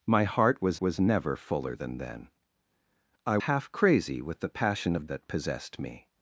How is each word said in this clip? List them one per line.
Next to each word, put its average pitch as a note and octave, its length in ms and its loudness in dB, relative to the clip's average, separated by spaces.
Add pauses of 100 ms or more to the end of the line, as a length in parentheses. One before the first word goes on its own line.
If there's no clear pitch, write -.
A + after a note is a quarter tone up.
My A2 180 4
heart A2+ 380 2
was F#2 200 0
was F#2 200 0
never F2+ 360 2
fuller C2 400 -4
than B1+ 220 -8
then. A#1+ 300 -10 (960)
I G#2+ 140 2
half C#3 320 -2
crazy F2 500 2
with D#2+ 180 -8
the - 80 -4
passion G2+ 480 0
of D2+ 140 -2
that C#2+ 200 -8
possessed D2 520 -6
me. A#1+ 280 -10 (160)